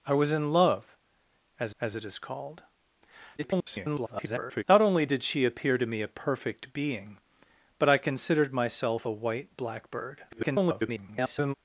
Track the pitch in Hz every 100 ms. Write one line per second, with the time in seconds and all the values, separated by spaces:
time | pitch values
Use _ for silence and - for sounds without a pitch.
0 | - 143 147 156 147 165 180 101 - _
1 | _ _ _ _ _ _ 113 107 113 107
2 | 104 - - 135 139 165 _ _ _ _
3 | _ - - - 151 185 - - 120 147
4 | 117 - 104 117 123 - 202 202 214 175
5 | 143 135 - 147 123 - 143 127 117 113
6 | 104 - - 127 120 101 - 143 147 110
7 | 104 101 _ _ _ _ _ _ 143 139
8 | - 135 - 156 143 131 120 - 120 117
9 | 120 107 117 117 165 - 120 110 - 120
10 | 123 143 - - - 139 180 - 113 113
11 | 98 107 127 - 143 139